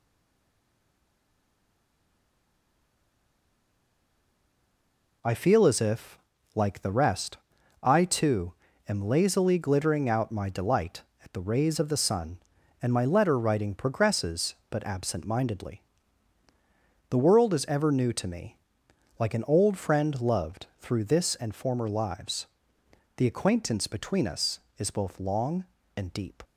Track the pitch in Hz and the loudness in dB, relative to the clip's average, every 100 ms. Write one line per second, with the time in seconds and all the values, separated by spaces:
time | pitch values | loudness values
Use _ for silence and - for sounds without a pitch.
0 | _ _ _ _ _ _ _ _ _ _ | _ _ _ _ _ _ _ _ _ _
1 | _ _ _ _ _ _ _ _ _ _ | _ _ _ _ _ _ _ _ _ _
2 | _ _ _ _ _ _ _ _ _ _ | _ _ _ _ _ _ _ _ _ _
3 | _ _ _ _ _ _ _ _ _ _ | _ _ _ _ _ _ _ _ _ _
4 | _ _ _ _ _ _ _ _ _ _ | _ _ _ _ _ _ _ _ _ _
5 | _ _ 117 113 170 220 180 - 107 113 | _ _ -4 0 4 6 6 4 0 -2
6 | - - _ _ _ 107 101 - 98 107 | -8 -20 _ _ _ -2 -2 -2 -4 2
7 | 139 92 - - _ _ _ _ 123 151 | 2 0 -8 -14 _ _ _ _ 4 4
8 | 180 - 151 110 85 - _ _ - 101 | 4 2 2 2 -2 -12 _ _ -6 -4
9 | 101 143 196 190 185 180 139 143 156 151 | 0 2 2 2 2 2 2 2 2 0
10 | 131 113 107 107 98 95 92 123 82 - | 2 0 0 -4 -4 -4 0 0 -2 -12
11 | _ _ - 95 92 120 160 156 151 147 | _ _ -12 -8 -2 0 0 0 -2 -2
12 | - 98 82 90 _ _ _ _ 120 120 | -2 -4 -6 -12 _ _ _ _ 0 2
13 | 127 202 196 131 113 107 107 95 127 - | 2 2 2 2 2 0 -2 -2 -4 2
14 | 214 - 87 82 - - _ 107 - 92 | 2 2 -4 -4 -6 -8 _ -8 -6 -8
15 | - 92 80 117 131 98 73 - _ _ | -6 -8 -4 -2 -2 -4 -10 -14 _ _
16 | _ _ _ _ _ _ _ _ _ _ | _ _ _ _ _ _ _ _ _ _
17 | _ 127 147 220 233 156 - 143 151 135 | _ 2 6 6 6 0 0 0 2 2
18 | 123 113 92 87 101 _ _ _ _ _ | 0 -2 -6 -8 -12 _ _ _ _ _
19 | _ _ 113 117 - 156 208 190 - 151 | _ _ -2 -2 2 4 4 0 0 2
20 | 151 135 117 110 78 - - _ - 120 | 2 0 0 0 -2 -10 -20 _ -2 -2
21 | 107 160 175 - 117 - 131 123 110 104 | 2 0 0 -4 -6 -6 -4 -4 -2 -2
22 | 107 90 - - - _ _ _ _ _ | -4 -6 -8 -10 -12 _ _ _ _ _
23 | _ - 123 - 185 233 - 107 - - | _ -2 -2 2 2 2 0 -4 -4 -8
24 | - 190 110 73 - - _ _ 107 - | -4 -2 -2 -2 -6 -6 _ _ -6 -4
25 | 98 - 95 104 127 175 180 _ _ - | -4 -6 -4 -2 -2 -4 -8 _ _ -8
26 | 92 - 92 - - | -6 -8 -10 -14 -20